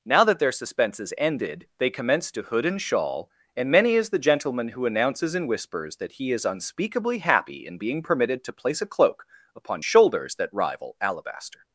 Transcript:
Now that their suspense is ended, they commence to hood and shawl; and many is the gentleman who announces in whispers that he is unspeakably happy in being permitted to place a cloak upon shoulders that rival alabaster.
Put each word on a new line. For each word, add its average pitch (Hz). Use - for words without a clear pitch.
Now 143
that 208
their 135
suspense 113
is 95
ended, 113
they 127
commence -
to 110
hood 117
and 190
shawl; 76
and 127
many 208
is 220
the 190
gentleman 135
who 127
announces 131
in 180
whispers 87
that 92
he 131
is 117
unspeakably 214
happy 90
in 87
being 120
permitted 127
to 117
place 151
a 208
cloak -
upon 90
shoulders 80
that 87
rival 71
alabaster. -